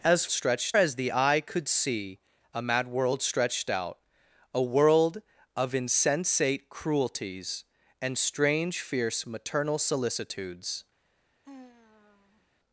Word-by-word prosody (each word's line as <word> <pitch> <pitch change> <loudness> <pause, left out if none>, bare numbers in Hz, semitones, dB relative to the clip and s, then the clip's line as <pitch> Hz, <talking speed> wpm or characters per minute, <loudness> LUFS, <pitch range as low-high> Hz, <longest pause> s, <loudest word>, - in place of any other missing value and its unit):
As 170 +2 +5
stretched 120 0 +1
as 155 -8 +5
the 130 -1 -2
eye 145 +4 +4
could 160 0 -5
see 105 -9 0 0.3
a 115 - -5
mad 120 +1 +1
world 130 +1 -1
stretched - - 0
out, - - -3 0.5
a 130 - +1
world 155 - +4 0.3
of 130 +1 -2
insensate 135 +2 +2
cruelties 120 - -4 0.4
and 130 0 -4
strange, 150 +7 +1
fierce 120 -3 -2
maternal 145 +6 -3
solicitudes. 115 - -3
130 Hz, 105 wpm, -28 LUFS, 120-150 Hz, 0.5 s, As